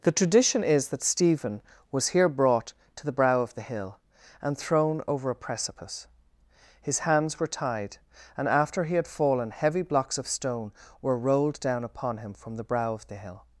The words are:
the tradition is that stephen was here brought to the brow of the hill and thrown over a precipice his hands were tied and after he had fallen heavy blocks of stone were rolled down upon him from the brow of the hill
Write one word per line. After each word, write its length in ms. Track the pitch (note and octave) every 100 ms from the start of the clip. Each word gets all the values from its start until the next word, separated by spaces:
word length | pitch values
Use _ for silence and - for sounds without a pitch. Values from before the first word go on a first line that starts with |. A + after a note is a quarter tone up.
the 80 | F3
tradition 520 | - F3+ G#3+ B3+ A#3+
is 240 | F3 D3 -
that 160 | C#3
stephen 580 | - - E3+ D#3 A2+ G#2 _ - _
was 160 | C#3 -
here 220 | F3+ F3+
brought 440 | C3+ C3+ A#2 - _ _
to 100 | -
the 60 | D3
brow 300 | C3 C3 B2+
of 120 | A#2
the 80 | -
hill 380 | G#2 A2+ F#2+ - _ _ - -
and 160 | C#3+ C#3+
thrown 460 | - D#3+ D#3 D#3 -
over 220 | C#3 C3
a 60 |
precipice 720 | A#2+ - A#2 - - - - - _ _ _ _ _ - _
his 180 | - C3+
hands 400 | E3 D#3 D#3 -
were 140 | D#3+
tied 440 | - C#3+ A2+ G2+ - _ - -
and 120 | - C3+
after 380 | C3+ D3+ F#3+
he 100 | D#3+
had 120 | F3 D#3+
fallen 440 | - D3 B2+ A2+
heavy 320 | - D3+ F3
blocks 340 | E3+ C#3+ C3 -
of 100 | A#2+
stone 440 | - C3+ A#2+ G#2+ - - -
were 160 | C3+ B2
rolled 400 | B2+ C#3 D3 C#3+
down 240 | C3+ B2
upon 340 | A#2 - B2+ A2
him 160 | A2
from 220 | G2 A2+
the 80 | A2+
brow 320 | A2+ A#2+ A2+
of 100 | A2 -
the 100 | G2+
hill 280 | G2 F#2+ - _